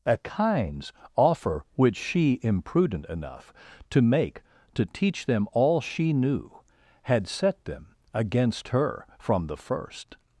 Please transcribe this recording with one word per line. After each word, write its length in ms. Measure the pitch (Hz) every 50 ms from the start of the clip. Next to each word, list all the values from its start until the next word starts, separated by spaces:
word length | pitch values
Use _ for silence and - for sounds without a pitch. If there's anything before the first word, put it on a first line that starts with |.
| _
A 120 | 131 120
kinds 720 | - - - - - 214 226 208 156 101 76 71 71 - - _ _ - - _
offer, 480 | - 127 160 165 - - 101 80 76 - _ _
which 200 | - 131 123 101
she 440 | - - - - 175 165 143 127 -
imprudent 640 | - 113 104 92 - - - 165 180 170 95 78 73
enough, 460 | - 85 85 73 65 64 65 - - _ - - - - - - _
to 120 | - 143
make, 400 | 120 117 127 160 131 73 - - _ _ _ _ _ _ _
to 120 | - 107
teach 400 | - - - 196 196 175 - -
them 220 | - 120 104 101 -
all 300 | _ 117 127 147 170 156
she 320 | - - - - 160 160 151
knew, 380 | 135 127 135 139 95 - - - - _ _ _ _ _ _ _ _ _
had 240 | - 127 110 98
set 380 | - - - 185 196 185 _ _
them 300 | - 73 65 80 - _ _ _ _ -
against 560 | 113 113 98 - 120 127 120 - - - -
her 360 | - 127 151 131 - - - _ - -
from 280 | - - 107 92 82
the 100 | 73 73
first. 600 | - - - 127 - - - - - - _ - _ _ _ _ _